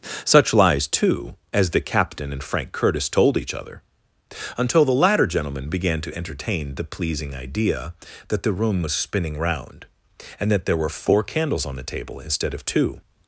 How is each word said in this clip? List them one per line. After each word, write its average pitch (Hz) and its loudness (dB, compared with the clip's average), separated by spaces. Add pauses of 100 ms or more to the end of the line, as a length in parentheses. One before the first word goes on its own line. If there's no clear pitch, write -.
(240)
Such - 6
lies, 90 6
too, 73 -2 (180)
as 98 2
the 80 0
Captain 73 -2
and 69 -6
Frank - -4
Curtis - 0
told 123 4
each - -4
other! - -12 (760)
until 139 4
the 131 2
latter 165 4
gentleman 73 -4
began 85 0
to - -8
entertain 78 -6
the - -6
pleasing 73 -6
idea 71 -2 (360)
that - -2
the 107 2
room 98 0
was 80 -2
spinning 82 -2
round, 76 -6 (520)
and 107 0
that 98 2
there 87 2
were 78 0
four 101 4
candles 127 -2
on 69 -6
the 65 -8
table 64 -8
instead 78 -2
of - -8
two. 98 0 (260)